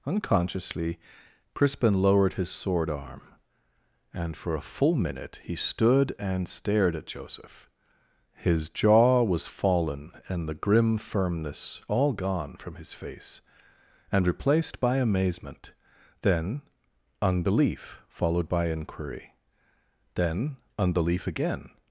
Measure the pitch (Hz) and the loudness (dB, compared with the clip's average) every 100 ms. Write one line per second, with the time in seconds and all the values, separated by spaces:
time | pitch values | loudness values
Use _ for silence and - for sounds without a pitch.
0 | - 170 - 92 90 92 - 90 82 85 | -2 -4 2 0 2 -4 -6 -4 -4 -6
1 | - - - _ _ - 143 - 113 95 | -14 -20 -20 _ _ 0 0 4 2 4
2 | 98 101 95 92 87 - 98 90 80 73 | 4 4 2 0 -4 -4 -2 0 0 -4
3 | 67 65 - _ _ _ _ _ _ _ | -8 -16 -18 _ _ _ _ _ _ _
4 | _ - 82 76 87 78 - - 147 165 | _ -6 -6 -4 -4 -4 -6 0 2 2
5 | 80 65 71 - - 85 - - 113 135 | -2 -4 -12 -14 -8 -4 -4 2 4 4
6 | 139 - 101 92 87 - - 107 92 80 | 2 -2 -4 -2 -4 -4 0 2 2 0
7 | 73 - 67 - - - - _ _ _ | -10 -12 -10 -12 -14 -20 -20 _ _ _
8 | _ _ _ _ 95 82 78 - 107 110 | _ _ _ _ 0 2 0 0 6 6
9 | 123 127 113 85 - - 98 90 80 71 | 6 4 2 0 -2 -2 2 2 0 -4
10 | 76 - - 90 80 78 101 110 113 110 | -10 -18 -6 -4 -4 -4 2 4 4 0
11 | - 101 92 85 78 73 - - - 110 | -2 -2 0 -2 -4 -6 -8 -10 -4 0
12 | 143 110 92 92 73 - - 82 80 - | 0 -2 -2 -4 -6 -10 -14 -12 -12 -10
13 | 76 - - - _ _ _ _ _ _ | -12 -10 -12 -12 _ _ _ _ _ _
14 | _ 98 90 85 135 160 156 - 120 131 | _ 2 2 2 2 2 0 -2 0 2
15 | 120 95 95 85 - - - _ _ _ | 2 2 2 -2 -10 -16 -20 _ _ _
16 | _ _ 104 85 82 143 _ _ _ _ | _ _ 2 2 0 -6 _ _ _ _
17 | _ _ 95 90 87 113 135 71 - - | _ _ 0 2 2 2 2 0 -12 -20
18 | _ - 85 85 82 87 85 80 76 - | _ -2 0 0 0 0 0 -2 -6 -8
19 | 73 60 - _ _ _ _ _ _ _ | -8 -10 -14 _ _ _ _ _ _ _
20 | _ - 87 82 147 135 _ - 92 85 | _ -2 0 0 -4 -6 _ 0 2 2
21 | 82 87 - 82 170 87 - _ _ | 2 0 -2 -4 -4 -4 -10 _ _